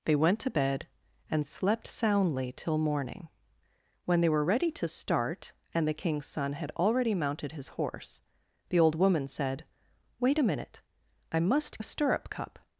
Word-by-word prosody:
They 155 - +4
went 165 +8 +4
to 260 - -1
bed, 135 - 0 0.4
and 150 -2 0
slept 210 +9 0
soundly 180 - +1
till 155 -2 -1
morning. 150 +2 -2 0.8
When 175 -1 +3
they 170 - +5
were 155 -1 +3
ready 235 - +2
to 315 - -2
start - - -2 0.2
and 165 -2 +2
the 155 - +2
King's 150 -2 -2
son 140 -2 -2
had 150 0 -6
already 225 +5 +3
mounted 145 -4 -2
his 140 -4 -4
horse - - -3 0.5
the 175 - +3
old 160 -1 +6
woman 170 -5 +3
said: 135 +2 -2 0.5
'Wait 270 +5 +3
a - - +4
minute, 235 - -2 0.5
I 165 - +2
must 255 - +2
a 220 - -7
stirrup 290 +5 0
cup. - - -8
160 Hz, 170 wpm, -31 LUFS, 150-205 Hz, 0.8 s, old